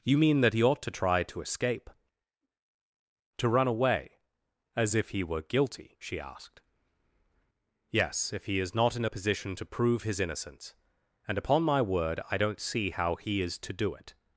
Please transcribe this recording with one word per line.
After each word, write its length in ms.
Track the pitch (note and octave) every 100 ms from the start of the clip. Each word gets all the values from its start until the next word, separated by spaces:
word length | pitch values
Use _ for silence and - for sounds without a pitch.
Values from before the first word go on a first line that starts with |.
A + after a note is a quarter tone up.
You 140 | A#2 C#3+
mean 240 | D#3 D3
that 120 | A#2+
he 100 | A2
ought 180 | A#2+ C#3+
to 100 | -
try 300 | - F#2 F2+
to 200 | F2 F2
escape, 460 | D2+ - B2 A2+ - - _ _ _ _ _ _ _ _ _ _ _ _ _ -
to 100 | A#2+
run 200 | A#2+ C3
away, 500 | A2+ C3 F#2+ C2+ _ _ _ _ _ _
as 200 | - A2
if 140 | A2 -
he 140 | G2+
were 200 | E2+ D#2+
guilty?" 540 | - B2+ C#3 - - _
she 200 | - E2+
asked." 420 | C#2 C2 - - _ _ _ _ _ _ _ _ _ _ _ _ _
Yes, 420 | A2 F2 - -
if 140 | G#2 -
he 100 | F#2+
is 160 | F2+
not 220 | A2 A#2
in 100 | A#2+
a 60 | A2+
position 480 | G#2 F#2+ G2 G2+ F#2
to 100 | -
prove 380 | - A#2+ A#2
his 160 | A2 F#2+
innocence, 560 | F2+ D2+ - C2+ - _ _ _ _ _ -
and 100 | G2+
upon 280 | - D3+
my 180 | D#3+ C#3
word 380 | G#2+ F#2 D#2+ E2 -
I 80 | G2
don't 220 | G#2+ G#2
see 320 | - A#2+ F#2+
how 240 | - F2 F2
he 260 | - G2+
is 160 | F2 -
to 140 | -
do 240 | F#2 G#2 D2
it. 180 | - _ _